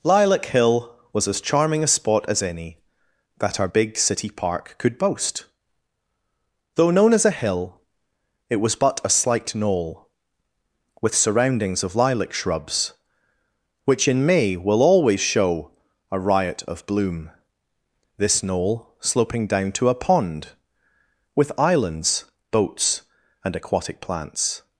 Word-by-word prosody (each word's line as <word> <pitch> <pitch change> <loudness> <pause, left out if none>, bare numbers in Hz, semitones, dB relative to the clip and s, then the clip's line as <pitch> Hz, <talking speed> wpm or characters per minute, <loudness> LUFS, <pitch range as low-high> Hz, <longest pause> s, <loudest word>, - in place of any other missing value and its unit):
Lilac 195 +3 +4
Hill 120 -1 +1 0.2
was 105 -1 0
as 100 0 -1
charming 155 +6 +1
a - - -1
spot 110 -7 +3
as 105 0 +1
any 85 -3 -8 0.6
that - - -3
our 95 - 0
big 110 +4 0
City 105 - +1
Park 90 -3 -6
could 120 -1 -2
boast. 200 +1 -1 1.3
Though 165 +1 +4
known 210 +6 +6
as 220 -1 +5
a 210 -5 +3
hill, 90 -4 -4 0.7
it - - -1
was 115 -1 0
but 135 +4 +1
a - - -4
slight 120 -2 +2
knoll 90 -6 -4 0.9
with - - 0
surroundings 110 -4 +2
of 95 +2 -7
lilac 120 -4 +1
shrubs, - - -2 0.9
which, 135 0 +3
in 135 0 +2
May 150 - +3
will 105 +4 +1
always 165 - +5
show 85 -4 0 0.4
a 95 - -3
riot 95 -3 0
of - - -11
bloom; 95 -6 -4 0.9
this 105 0 +3
knoll 95 +5 -4
sloping 115 -2 0
down 95 -1 -1
to 125 +5 +1
a 125 - +4
pond, 90 - -1 0.9
with - - 0
islands, 80 -1 +1 0.3
boats - - +1 0.4
and - - -3
aquatic - - -5
plants. - - -3
105 Hz, 135 wpm, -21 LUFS, 95-130 Hz, 1.3 s, known